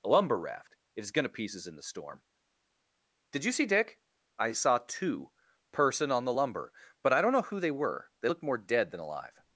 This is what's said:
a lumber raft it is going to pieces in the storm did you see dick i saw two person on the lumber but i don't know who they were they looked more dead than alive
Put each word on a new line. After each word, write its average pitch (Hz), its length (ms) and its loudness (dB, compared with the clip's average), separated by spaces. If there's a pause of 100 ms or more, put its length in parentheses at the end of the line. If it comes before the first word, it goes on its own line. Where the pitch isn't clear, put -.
a - 60 -4
lumber 139 300 4
raft - 380 -10 (180)
it 110 80 -8
is 101 80 -10
going 147 120 0
to 123 60 -4
pieces 95 380 -8
in 82 80 -14
the 71 60 -18
storm 73 420 -12 (1080)
did 143 140 -6
you 233 60 2
see 294 140 0
dick 196 360 0 (360)
i 113 160 0
saw 123 260 4
two 110 520 -4 (400)
person 143 400 2
on 123 140 0
the 127 80 0
lumber 113 400 -2 (300)
but 131 120 6
i 147 80 6
don't 226 100 4
know 262 100 4
who 202 180 -6
they 165 120 0
were 135 380 -2 (120)
they 117 60 2
looked - 180 0
more 139 140 0
dead 110 340 0
than 87 80 -10
alive 76 420 -10 (140)